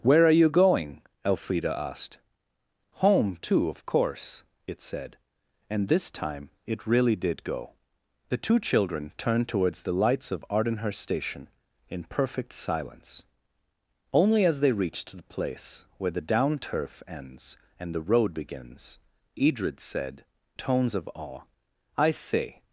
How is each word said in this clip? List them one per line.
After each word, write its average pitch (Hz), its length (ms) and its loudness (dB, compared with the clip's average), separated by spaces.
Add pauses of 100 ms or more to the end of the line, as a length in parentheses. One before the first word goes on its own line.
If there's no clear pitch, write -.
"Where 151 220 8
are 160 120 8
you 160 120 8
going?" 143 540 4 (200)
Elfrida 90 460 0
asked. - 480 -6 (840)
"Home 107 340 4
too, 113 320 0
of - 160 -10
course," - 580 -2 (220)
it - 160 -8
said, 67 360 -10 (520)
and 104 200 0
this 180 200 2
time 71 400 -6 (160)
it 110 220 -6
really 120 280 4
did 87 280 -2
go. 62 300 -6 (560)
The 127 120 -2
two 233 180 2
children 82 580 0
turned 117 300 0
towards 92 360 0
the 90 100 -2
lights 110 380 0
of 87 180 -6
Ardenhurst 110 480 -2
Station 73 520 -6 (380)
in 90 180 -8
perfect - 460 -4
silence. - 760 -8 (840)
Only 208 320 4
as 160 160 2
they 139 120 4
reached 98 440 -2
the - 200 -18
place - 500 -6 (140)
where 92 120 0
the 82 160 -4
down 135 300 2
turf - 500 -6
ends 65 520 -12 (200)
and 87 140 -8
the 82 80 -2
road 101 320 2
begins 67 640 -10 (400)
Edred 113 420 0
said, 67 460 -6 (280)
tones 127 420 0
of 85 180 -4
awe, 73 280 -12 (560)
"I 156 140 4
say!" - 500 -4 (100)